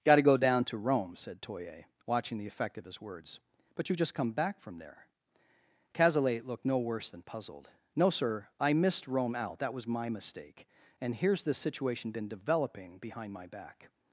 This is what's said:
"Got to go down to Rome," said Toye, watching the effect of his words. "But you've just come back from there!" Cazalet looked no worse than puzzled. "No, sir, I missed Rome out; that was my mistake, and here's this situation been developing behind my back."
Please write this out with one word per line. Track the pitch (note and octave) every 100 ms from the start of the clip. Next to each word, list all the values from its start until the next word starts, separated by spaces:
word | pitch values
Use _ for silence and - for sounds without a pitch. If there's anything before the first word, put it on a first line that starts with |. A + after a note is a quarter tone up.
"Got | -
to | D3
go | C#3+
down | C3+ B2+ B2
to | A#2+ A2
Rome," | A2+ C3 F#2
said | - - -
Toye, | - F#2+ F2 D#2+ - _ -
watching | A#2+ - A2
the | G#2
effect | - A2 -
of |
his | F2+ -
words. | A2 F2 - - _ _ _
"But | - D#3+
you've | F3
just | E3
come | - A#2+
back | A2 F3+ -
from | - E2+
there!" | D2+ - - _ _ _ _ _ _ _ _
Cazalet | - E3+ D3+ C3+ A#2
looked | B2+ A#2+
no | C3+ C3
worse | A#2 A2+ -
than | F2
puzzled. | - A2+ G2 D2 - _ _
"No, | - F3+
sir, | - B2 G#2+ - _
I | C#3+
missed | D#3 F#3 - -
Rome | C3 B2
out; | B2 G#2 E2
that | C3
was | B2+ A2+
my | A#2 A#2
mistake, | A2 - F2+ D2 - - _ _ _
and | B2
here's | A#2 F#3 F#3+
this | D#3 C3
situation | D#3+ - C3 A#2+ A2+
been | A2+ G#2+
developing | G#2 G#2+ E3 C3+ - F#2 F#2
behind | A2+ A#2 G#2+
my | G2
back." | F2+ G2+ F2 - - _ _